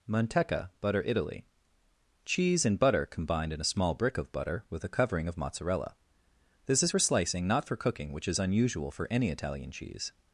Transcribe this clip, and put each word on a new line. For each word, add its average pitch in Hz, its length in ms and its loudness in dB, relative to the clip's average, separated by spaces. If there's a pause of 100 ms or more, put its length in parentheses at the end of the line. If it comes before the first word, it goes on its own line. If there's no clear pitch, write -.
Manteca, 113 640 0 (100)
Butter 101 220 2
Italy - 420 -2 (800)
Cheese 180 400 2
and 101 140 4
butter 104 260 6
combined 80 480 0
in 78 80 -4
a - 40 -4
small 90 300 2
brick - 240 0
of 76 140 -4
butter 73 380 -4
with 82 140 -6
a - 40 -6
covering 87 400 0
of 85 80 -6
Mozzarella. 78 600 -4 (680)
This 135 160 2
is 175 80 2
for 190 140 0
slicing 90 480 0
not 117 180 2
for - 120 -4
cooking 76 340 -4
which 73 160 -6
is 87 100 0
unusual 95 540 0
for - 180 -6
any 120 200 0
Italian 71 420 -6
cheese. - 400 -12 (220)